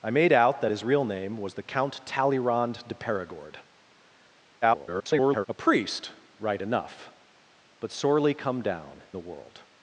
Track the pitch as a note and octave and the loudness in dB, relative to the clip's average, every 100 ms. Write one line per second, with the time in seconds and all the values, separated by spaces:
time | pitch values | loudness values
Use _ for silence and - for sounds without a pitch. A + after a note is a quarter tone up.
0 | A2 B2+ E3+ C3+ A#2+ C#3 A2+ G#2 A2 C#3+ | 0 2 6 6 6 4 -2 0 0 0
1 | A#2+ G2 G2 A2 G2 - - C3+ C#3 - | 0 -4 -6 -6 -8 -10 -6 -4 -4 -6
2 | - - C3+ C3+ B2 A#2+ A#2+ A#2 - A2 | -6 0 2 2 2 2 0 -4 -10 -10
3 | - G2+ F2 E2+ D2+ - - _ _ _ | -4 -4 -6 -14 -14 -18 -20 _ _ _
4 | _ _ _ _ _ _ A#2 D2+ - F2+ | _ _ _ _ _ _ 4 4 0 -6
5 | - D3+ C3+ B2+ G2 - - A#3+ F#2+ - | 0 4 4 2 -2 0 4 4 2 -8
6 | - - - _ G#2+ G2+ G2+ A#2 D2 - | -12 -18 -20 _ -4 -2 0 -2 -2 -14
7 | - - _ _ _ _ _ _ A2+ - | -20 -20 _ _ _ _ _ _ -10 -2
8 | C#3+ D3 D3 C#3+ C3+ B2+ G#2 F2 C#2+ C#2 | 2 4 2 0 -4 -2 -2 -4 -10 -20
9 | - F#2 E2+ D2 A#1 - - _ | -14 -12 -12 -14 -16 -20 -20 _